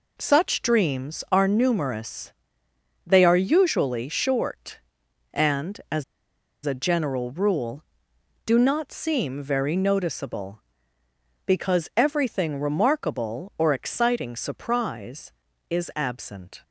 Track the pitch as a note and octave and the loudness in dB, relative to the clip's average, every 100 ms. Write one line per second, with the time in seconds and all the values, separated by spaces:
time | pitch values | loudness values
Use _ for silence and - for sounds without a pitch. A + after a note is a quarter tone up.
0 | _ _ - C#4+ F#4 - - A#3 E3+ C3 | _ _ 2 4 4 -2 2 2 2 -2
1 | C3+ - - F#3+ G3 G#3 B3+ A3 C#3 A2 | -6 -10 0 2 4 4 2 2 -2 -4
2 | A2+ - - _ _ _ _ _ _ _ | -8 -14 -18 _ _ _ _ _ _ _
3 | - F#3+ F3+ F3+ F#3+ E4+ F4+ G3+ C#3 A#2+ | 4 6 8 6 4 4 4 2 0 -2
4 | C3 - - B3+ D3 - - - _ _ | -4 -2 0 0 -2 -6 -16 -20 _ _
5 | _ _ _ - D3+ C#3 D#3+ G#3 - D#3 | _ _ _ 0 0 0 -4 -10 -6 -6
6 | C#3 _ _ _ _ _ D3 C3 - E3+ | -6 _ _ _ _ _ -6 -2 0 0
7 | D3+ C3 B2 D3 G#3 E3+ A#2 D3 _ _ | 0 -2 -4 -2 0 0 -2 -6 _ _
8 | _ _ _ _ - A#3 B3 D4+ D#4 - | _ _ _ _ 2 4 4 2 -6 -8
9 | - D4+ D3 C3+ C#3 C3+ C#3 F3 F#3+ G3 | -2 -2 -2 -4 -2 0 0 2 2 2
10 | F3 - B2+ A2 F#2+ G#2 _ _ _ _ | 0 -4 -6 -6 -8 -12 _ _ _ _
11 | _ _ _ _ - F#3 - F3+ - - | _ _ _ _ 0 0 2 0 0 0
12 | C#4+ D4 C4 - E3 C#3 D3 D3+ A#3 - | 0 0 -2 -2 -2 -2 -2 2 2 2
13 | E3 A#2 A2 A#2 F#3+ - D#3+ C3+ - - | -2 -4 -4 -4 -10 0 2 2 -4 -2
14 | A#3+ B3 A#2+ A#2+ - - - A#3+ G#3 A2+ | 0 0 -6 -8 -8 -8 -4 -2 -2 -6
15 | G#2 C#3 - _ _ _ _ F3 E3+ D#3 | -10 -14 -18 _ _ _ _ -4 -4 -4
16 | C3+ B2 - G2 F2+ - _ | -4 -4 -10 -12 -14 -20 _